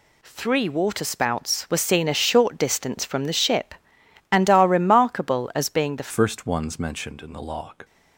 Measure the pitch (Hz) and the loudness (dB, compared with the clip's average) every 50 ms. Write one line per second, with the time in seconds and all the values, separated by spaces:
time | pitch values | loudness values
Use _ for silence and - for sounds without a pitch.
0 | _ _ _ _ _ - - - - 226 254 277 233 170 139 156 180 208 202 - | _ _ _ _ _ -20 -16 -8 -2 0 0 0 0 -2 -2 -2 -2 -2 -2 -4
1 | - - - - 131 120 120 - - - - - - _ - 160 - - 190 170 | -6 -6 -2 -2 -2 -2 -2 -4 -4 -4 -6 -6 -4 _ -2 -2 0 2 2 2
2 | 165 151 147 - - - - 240 240 - - - 151 135 - - - 131 123 - | 2 0 0 0 0 4 4 4 4 4 0 -2 -2 -2 -2 -4 -4 -8 -6 -6
3 | - - - 135 139 147 165 - - - 247 165 - _ - - _ _ _ _ | -8 -6 -4 -4 -4 -2 -2 0 0 0 0 -2 -4 _ -18 -20 _ _ _ _
4 | _ _ _ - _ _ 196 190 190 196 196 190 185 180 180 175 175 185 214 240 | _ _ _ -20 _ _ 2 4 6 6 8 8 8 6 4 2 4 6 6 6
5 | 254 240 - - 156 - 131 127 123 - - 151 143 - _ 160 147 147 143 131 | 4 2 -2 -8 -4 -2 -2 -2 -4 -4 -4 -4 -4 -2 _ -2 -2 -2 -4 -8
6 | 139 - - - 113 107 - - - - 87 82 78 78 - - 85 80 76 - | -10 -6 0 2 2 2 0 -6 -4 -4 -2 -2 -2 -6 -6 -6 -6 -6 -6 -8
7 | - 76 73 73 78 78 80 78 78 78 78 76 78 - - _ - _ _ _ | -10 -12 -12 -14 -16 -16 -14 -12 -10 -10 -10 -10 -10 -12 -18 _ -20 _ _ _
8 | _ _ _ | _ _ _